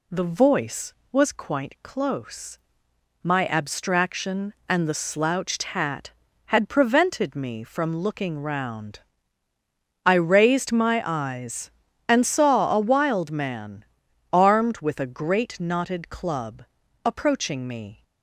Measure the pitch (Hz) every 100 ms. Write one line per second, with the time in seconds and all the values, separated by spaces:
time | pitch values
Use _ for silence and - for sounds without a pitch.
0 | _ 175 175 170 269 220 113 - - _
1 | _ 262 285 - - 143 135 - - 262
2 | 277 160 110 - - - _ _ _ _
3 | _ _ 170 185 180 160 143 - - 180
4 | 180 - 196 190 202 - - 180 160 156
5 | - 151 156 180 185 - - 190 151 135
6 | - _ _ _ - 220 208 - 247 269
7 | 359 - 170 143 131 113 117 - 165 165
8 | 196 - 190 151 147 143 127 110 107 -
9 | _ _ _ _ _ _ _ _ _ _
10 | 185 180 165 196 233 262 - 233 226 233
11 | - 160 139 127 123 - - _ _ _
12 | - 233 247 - 294 240 170 208 214 269
13 | 294 208 156 156 139 120 104 101 - _
14 | _ _ _ 175 196 214 233 220 151 147
15 | 131 123 156 202 240 - 170 175 175 180
16 | 160 - 180 143 113 123 120 _ _ _
17 | 233 - 302 269 - 135 127 120 104 107
18 | _ _